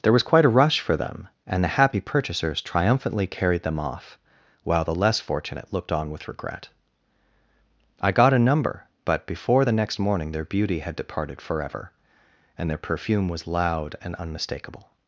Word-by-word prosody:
There 110 Hz, -, +6 dB
was 125 Hz, -, +6 dB
quite 160 Hz, -1 st, +6 dB
a 125 Hz, -5 st, +5 dB
rush 145 Hz, +5 st, +6 dB
for -, -, 0 dB
them, -, -, -7 dB, 0.2 s
and 90 Hz, 0 st, -1 dB
the 85 Hz, -, -1 dB
happy 135 Hz, -7 st, +5 dB
purchasers 85 Hz, -, -1 dB
triumphantly 100 Hz, +1 st, +1 dB
carried 90 Hz, -1 st, 0 dB
them 80 Hz, -2 st, -3 dB
off, 75 Hz, -, -8 dB, 0.5 s
while 85 Hz, -1 st, +1 dB
the 80 Hz, 0 st, -2 dB
less 110 Hz, +4 st, +3 dB
fortunate -, -, -6 dB
looked -, -, -5 dB
on 75 Hz, 0 st, -1 dB
with 75 Hz, -, -11 dB
regret. -, -, -10 dB, 1.3 s
I -, -, +2 dB
got 135 Hz, -, +7 dB
a 130 Hz, -, +5 dB
number, 140 Hz, +5 st, +2 dB, 0.2 s
but -, -, 0 dB
before 130 Hz, +3 st, +2 dB
the 125 Hz, -4 st, +3 dB
next 110 Hz, -1 st, 0 dB
morning 100 Hz, -6 st, -1 dB
their 80 Hz, 0 st, -5 dB
beauty 100 Hz, -3 st, -1 dB
had -, -, -7 dB
departed -, -, -7 dB
forever, -, -, -6 dB, 0.7 s
and 85 Hz, -2 st, -3 dB
their 75 Hz, -, -3 dB
perfume 105 Hz, +1 st, -1 dB
was 85 Hz, -2 st, -6 dB
loud 85 Hz, -3 st, -2 dB
and 85 Hz, -1 st, -8 dB
unmistakable. 80 Hz, -3 st, -8 dB
95 Hz, 175 wpm, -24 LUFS, 80-120 Hz, 1.3 s, got